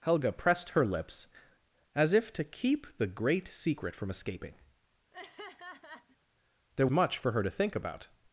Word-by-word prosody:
Helga 165 Hz, -4 st, +3 dB
pressed 175 Hz, 0 st, +2 dB
her 155 Hz, -4 st, +5 dB
lips, 95 Hz, -4 st, -4 dB, 0.7 s
as 155 Hz, +4 st, +4 dB
if 220 Hz, +1 st, +4 dB
to 155 Hz, -, -2 dB
keep 255 Hz, -, -2 dB
the 110 Hz, -, +1 dB
great 125 Hz, -, 0 dB
secret 155 Hz, -2 st, -3 dB
from -, -, -7 dB
escaping. -, -, -6 dB, 2.2 s
There 135 Hz, -1 st, +4 dB
much 175 Hz, +7 st, +3 dB
for 125 Hz, -, 0 dB
her 115 Hz, -2 st, +1 dB
to 100 Hz, -, -1 dB
think 200 Hz, -, -1 dB
about. -, -, -6 dB
155 Hz, 145 wpm, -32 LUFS, 130-185 Hz, 2.2 s, her